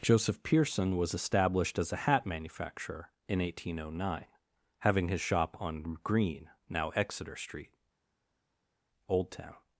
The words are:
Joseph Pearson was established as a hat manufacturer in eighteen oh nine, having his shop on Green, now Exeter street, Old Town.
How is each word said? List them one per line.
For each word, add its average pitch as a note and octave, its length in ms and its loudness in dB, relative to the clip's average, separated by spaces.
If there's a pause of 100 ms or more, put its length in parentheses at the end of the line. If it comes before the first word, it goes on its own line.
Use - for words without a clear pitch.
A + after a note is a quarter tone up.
Joseph A2+ 400 4
Pearson G2+ 560 2
was F2 160 0
established F#2 640 2
as E2+ 160 -2
a - 100 -6
hat C#3+ 220 4
manufacturer D#2+ 840 -8 (160)
in F#2+ 120 0
eighteen F2 380 -4
oh D#2 140 -6
nine, E2+ 340 -4 (540)
having G2 300 2
his F2+ 120 -2
shop E2+ 400 0
on E2 420 -6
Green, F2+ 460 0 (180)
now D#2+ 240 -2
Exeter G2+ 440 -4
street, - 380 -12 (1400)
Old F#2 220 2
Town. D#2+ 240 -14 (240)